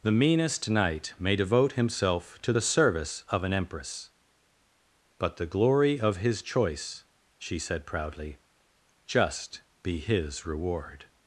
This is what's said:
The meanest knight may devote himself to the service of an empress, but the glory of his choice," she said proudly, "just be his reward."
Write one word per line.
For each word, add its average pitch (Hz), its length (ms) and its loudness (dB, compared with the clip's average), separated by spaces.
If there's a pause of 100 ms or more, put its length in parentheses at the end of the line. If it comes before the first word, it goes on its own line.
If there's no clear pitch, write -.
The 110 80 2
meanest 160 560 2
knight 95 520 0
may 92 160 2
devote 107 380 4
himself 101 680 0
to 123 140 -2
the 117 100 2
service 98 680 2
of 95 140 0
an 92 80 0
empress, 90 600 -6 (1040)
but - 200 -2
the 87 100 -6
glory 135 520 2
of 107 180 2
his 107 260 -2
choice," - 600 -2 (360)
she - 180 -8
said 80 300 -6
proudly, 76 500 -8 (720)
"just - 540 0 (200)
be 87 180 -4
his 78 460 -2
reward." 82 600 -6 (200)